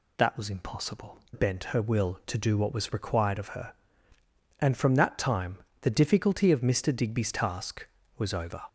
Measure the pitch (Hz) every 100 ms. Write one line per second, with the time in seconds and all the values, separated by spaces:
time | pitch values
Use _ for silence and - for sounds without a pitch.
0 | _ - 120 - 104 95 - - - -
1 | - - _ - 104 90 - 123 107 110
2 | 92 92 - 113 113 104 104 113 - 107
3 | - 117 104 98 101 - 104 - _ _
4 | _ _ _ _ _ _ 139 123 139 131
5 | - - - 101 90 98 _ _ 127 107
6 | 147 196 202 185 190 139 123 123 - 123
7 | 113 120 110 - 107 90 - - - _
8 | _ - 104 90 85 87 -